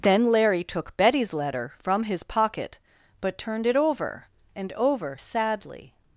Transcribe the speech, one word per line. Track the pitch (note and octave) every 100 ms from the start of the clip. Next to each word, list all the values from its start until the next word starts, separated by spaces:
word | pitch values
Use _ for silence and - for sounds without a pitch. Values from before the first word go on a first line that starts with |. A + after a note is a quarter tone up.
Then | G3+ G3 A#3+
Larry | A3+ A3 F3+
took | F3 F3+ - -
Betty's | G3+ C#4 A3
letter | D3+ C#3+ B2+ A#2+ -
from | - G3
his | G#3+ F3+
pocket | - A3 A3 E3 A#2+ - _ _ _ _
but | F#3+ F#3
turned | - A3 A3+
it | B3+
over | D#4 B3+ - - - _ _ -
and | F#3+
over, | - B3+ C4+ D3+ C3+
sadly. | - A3+ A3 G#3+ D3+ - B2+ _ _